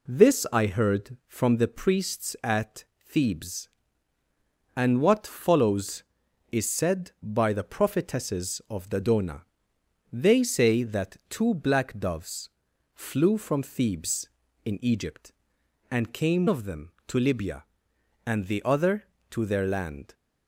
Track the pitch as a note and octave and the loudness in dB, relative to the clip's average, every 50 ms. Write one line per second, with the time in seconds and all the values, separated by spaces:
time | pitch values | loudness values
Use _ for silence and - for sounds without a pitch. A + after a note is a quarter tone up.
0 | _ - B2 C#3 G#3+ C#4 C#4 - - - - A2+ A2 G#2 F2+ A#2+ A2+ G#2 G2+ G2+ | _ -8 8 8 8 8 8 2 -4 0 2 2 2 2 2 2 2 2 2 0
1 | G#2 - B2+ _ _ _ - - B2+ B2 A#2+ A#2 A#2 A2+ - - - G3 F#3+ F#3+ | -2 -8 -20 _ _ _ -4 0 2 2 4 4 2 -2 -2 -2 0 0 0 2
2 | F3+ - - - - - - - - A#2+ A2 G#2+ A2+ _ _ - - _ _ _ | -2 -4 -8 -8 -10 -10 -10 -6 -2 -2 0 0 -2 _ _ -20 -20 _ _ _
3 | _ - - D3+ C#3+ A2+ F2 D#2+ F2+ F2+ - - - _ _ _ _ _ _ _ | _ -2 0 2 2 2 0 -4 -8 -12 -12 -12 -14 _ _ _ _ _ _ _
4 | _ _ _ _ _ _ _ _ _ _ _ _ _ _ _ B2 B2 B2+ B2 B2 | _ _ _ _ _ _ _ _ _ _ _ _ _ _ _ 0 2 2 4 4
5 | C#3+ F#3 G#3+ G#3 - - - - - - E3+ D3+ A#2+ G#2+ G2+ G2+ G2+ - - - | 4 4 4 2 -2 -18 -18 -4 2 4 4 6 6 4 2 0 -2 -6 -12 -14
6 | _ _ _ _ _ _ _ _ _ _ - A2+ G2+ - - - D#3 E3+ F#3+ F#3+ | _ _ _ _ _ _ _ _ _ _ -4 -2 -2 -2 -2 0 0 0 0 -2
7 | F3 - _ _ - A2 G#2+ A#2 A2+ G#2+ G#2 G2+ F#2+ _ - - G#3 G3+ - F3 | -4 -14 _ _ -12 -4 0 0 2 2 0 -2 -4 _ -2 0 0 0 0 -4
8 | - - - B2+ - - G2+ F2+ F2+ F2+ - - - _ - G2 F#2 G2+ G#2 G2 | -4 -2 -6 -6 -4 -4 -6 -4 -4 -6 -8 -10 -10 _ -10 -10 -6 -4 -4 -2
9 | F#2+ A#2 A2+ G#2+ G2 E2+ D2 C#2+ _ _ _ _ _ _ _ _ _ _ _ _ | 2 2 2 2 0 -4 -8 -12 _ _ _ _ _ _ _ _ _ _ _ _
10 | _ _ - A#2 C3+ G3 A#3 C4 B3 A#3+ - - B2 A2+ A2 A#2+ B2 A2+ G2+ G2+ | _ _ -8 0 4 4 4 4 2 0 2 4 4 4 4 2 0 -2 -4 -4
11 | G2 - - _ _ _ - - A3 A#3 A3 D3+ - C#3 C#3 C3+ B2+ - - G#2 | -6 -6 -10 _ _ _ -4 0 0 0 0 0 0 0 0 0 0 -4 -8 -6
12 | G2 F#2 E2 D#2+ E2+ - - - - - _ _ _ _ _ _ _ _ _ - | -4 -4 -4 -6 -10 -12 -14 -14 -14 -16 _ _ _ _ _ _ _ _ _ -18
13 | - - - C3+ D#3 G3 A3 G#3+ - - D#3 C#3+ C3+ - - - B2+ A2 F#2 D#2+ | -16 -6 0 2 2 2 2 0 -2 -2 -2 -2 -2 -6 -4 -2 0 0 -2 -4
14 | D#2 - - - - _ _ _ _ _ _ _ _ A2+ G2+ F#2 A#2+ B2 A#2 G2 | -6 -6 -6 -6 -8 _ _ _ _ _ _ _ _ -8 -8 -4 0 -2 0 0
15 | F2+ D#2+ - - _ - _ _ _ _ _ _ _ _ _ _ _ _ C3 A#2+ | -2 -10 -10 -14 _ -20 _ _ _ _ _ _ _ _ _ _ _ _ -4 -4
16 | A#2 - - - D#3 D#3+ E3+ F3+ F3+ G3+ F#3 B2+ G#2 G2 F2 D2+ D2+ F2 _ _ | -4 -6 -4 -2 0 0 2 2 2 0 0 -2 -4 -8 -10 -10 -12 -16 _ _
17 | _ - - B2+ B2 C#3 C3+ A2 G2+ F2+ D2+ C2+ _ _ _ _ _ _ _ _ | _ -4 -2 0 2 2 0 0 -4 -6 -8 -8 _ _ _ _ _ _ _ _
18 | _ _ _ _ _ A#2+ A2+ G#2+ F#2+ F2+ G#2+ G2+ - B2 C#3 C#3+ E3+ F#3 G3+ G#3+ | _ _ _ _ _ -4 -2 -2 -2 -2 -4 -2 0 0 0 2 2 0 0 -2
19 | _ _ _ _ _ _ - A#2 A2+ G2 G#2 G2 F#2+ F#2+ G2 F#2+ F#2 D#2+ D2 C#2 | _ _ _ _ _ _ -6 -6 -2 -2 0 0 0 0 -2 -2 -4 -6 -10 -12
20 | - - _ _ _ _ _ _ _ | -16 -20 _ _ _ _ _ _ _